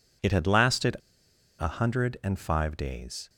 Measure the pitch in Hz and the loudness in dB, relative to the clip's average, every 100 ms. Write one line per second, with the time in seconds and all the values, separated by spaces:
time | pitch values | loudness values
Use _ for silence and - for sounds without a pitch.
0 | _ _ 101 92 87 104 127 - 127 - | _ _ 2 2 4 4 4 2 -2 -2
1 | _ _ _ _ _ _ - - 117 127 | _ _ _ _ _ _ -6 0 0 0
2 | 123 123 98 95 - 78 78 76 69 65 | -2 -2 -4 -4 0 0 0 -4 -6 -6
3 | 62 - - | -10 -12 -14